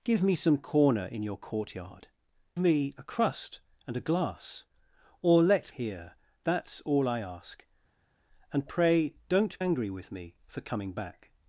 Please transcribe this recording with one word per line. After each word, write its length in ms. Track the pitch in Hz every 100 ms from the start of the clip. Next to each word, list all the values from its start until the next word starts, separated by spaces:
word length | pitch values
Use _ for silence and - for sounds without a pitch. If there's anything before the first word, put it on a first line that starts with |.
Give 200 | - 220
me 120 | 190
some 220 | 170 170 143
corner 520 | - 151 143 113 92
in 140 | 113
your 140 | 104 101
courtyard, 720 | - 110 104 95 90 101 - _ _ _ _ -
me 340 | 180 151 139 -
a 60 |
crust 580 | - - 226 - - - _ _ -
and 80 |
a 60 | 123
glass, 640 | 120 170 139 80 - - _ _ _ _ _ _
or 200 | 175 170
let 300 | 170 202 -
here, 400 | - 117 92 82 _ _ _
that's 380 | - 180 - -
all 260 | - 143 131
I 120 | 120
ask, 440 | 95 87 - - _ _ _ _ _ _ _ _ _
and 160 | 143 139
pray 480 | - 170 165 156 - _
don't 320 | 185 214 -
angry 320 | 185 147 104
with 200 | 95 -
me 260 | 95 87 _ _
for 140 | -
coming 320 | - 113 98
back.' 380 | 95 92 - _ _